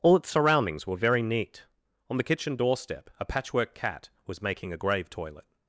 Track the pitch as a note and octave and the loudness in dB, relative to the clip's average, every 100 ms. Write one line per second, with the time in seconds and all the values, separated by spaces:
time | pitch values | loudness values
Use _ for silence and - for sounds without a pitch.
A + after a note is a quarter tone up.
0 | E3+ F3+ - D#3 D3+ D3+ G2+ D2+ - F#2 | 8 6 4 2 4 4 2 -4 -6 0
1 | A2+ A#2+ A2+ A2+ G2+ - - _ _ _ | 2 2 0 -2 -4 -12 -20 _ _ _
2 | _ C3 B2 D#3+ D3+ B2 B2 C3 - C#2 | _ -6 -2 -4 -4 -2 0 0 -4 -12
3 | - _ - C3+ - B2 A2+ - A2 D2+ | -14 _ -6 -6 -2 -2 -2 -4 -6 -6
4 | - _ - F#2+ G2+ F#2 F#2+ E2 G2 G2 | -18 _ -14 -6 -6 -6 -8 -4 0 -2
5 | F2 - D#2+ D2 _ _ | -2 -10 -12 -14 _ _